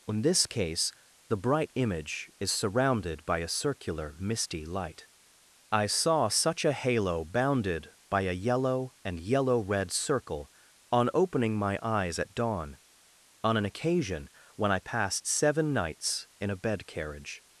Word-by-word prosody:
In 110 0 -2
this 165 +5 +6
case 85 -2 0 0.4
the 115 - +1
bright 145 +9 +1
image 100 - -2
is - - +1
surrounded 115 -11 +1
by 85 - +1
a 85 - -4
circular 85 - -3
misty 95 -5 -2
light. 90 -1 -8 0.6
I 105 -1 +4
saw 155 +6 +4
such 160 - +3
a 150 - +5
halo 110 -11 0
bounded 100 - 0 0.2
by 100 -1 +2
a 90 -1 0
yellow 130 +6 0
and 90 -3 -5
yellow 125 +5 +2
red 100 -3 -1
circle 75 - -1 0.4
on 120 0 +5
opening 120 - +2
my 100 -1 0
eyes 105 -7 -1
at - - -4
dawn, 100 - -3 0.7
on 110 +1 +3
an 110 - +2
occasion 135 - -1 0.3
when - - +2
I - - +3
passed - - -1
seven 150 0 +3
nights 90 - -1
in 100 - -2
a 100 - -3
bed 100 -2 -3
carriage. 75 -3 -9
105 Hz, 150 wpm, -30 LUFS, 90-130 Hz, 0.7 s, this